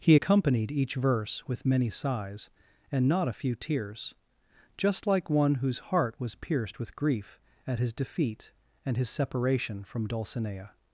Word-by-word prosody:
He 160 -3 +9
accompanied 145 - +6
each 140 -2 0
verse 125 -5 +1
with 125 +1 -4
many 130 -3 +4
sighs 105 -8 -3 0.4
and 130 -1 +3
not 180 +3 +3
a - - -1
few 130 -4 -2
tears, 115 -5 -4 0.6
just 200 +1 +1
like 190 -5 +2
one 145 -1 +5
whose 130 -1 -1
heart 165 -11 +1
was 120 -4 -4
pierced 125 - -3
with 120 - -7
grief 135 -9 -1 0.3
at 125 -3 -2
his 120 -1 0
defeat 130 -2 -3 0.3
and 125 -3 -1
his 125 -2 +1
separation 125 -6 0
from 110 0 -4
Dulcinea. 105 -4 -5
125 Hz, 160 wpm, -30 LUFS, 115-145 Hz, 0.6 s, He